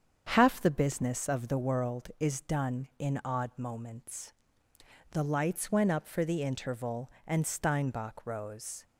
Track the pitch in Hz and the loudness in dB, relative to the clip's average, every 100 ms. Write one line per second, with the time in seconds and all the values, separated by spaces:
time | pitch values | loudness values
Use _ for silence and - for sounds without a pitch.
0 | _ _ - - 254 - 175 143 143 - | _ _ 2 6 6 6 2 4 2 2
1 | 123 123 - 135 117 135 127 127 123 123 | -2 0 -2 -2 0 0 2 0 0 -4
2 | - - 151 135 - 151 135 123 135 _ | -10 -2 -2 -2 -2 0 0 -2 -6 _
3 | 143 139 - 127 123 - 123 117 117 113 | -2 -2 0 -2 -2 -6 -8 -8 -10 -12
4 | - - - _ _ _ _ _ - - | -12 -12 -12 _ _ _ _ _ -20 -20
5 | - 160 147 147 156 - - 208 208 156 | -6 -2 0 2 0 -2 0 2 4 2
6 | - - 160 170 139 131 131 120 123 117 | -2 -2 0 0 0 -2 -4 -4 -4 -6
7 | 131 - - 160 156 - 165 147 139 117 | -8 -16 -2 0 0 0 0 2 0 -2
8 | 110 - - 110 104 107 - - - | -8 -10 -8 -6 -8 -10 -12 -12 -16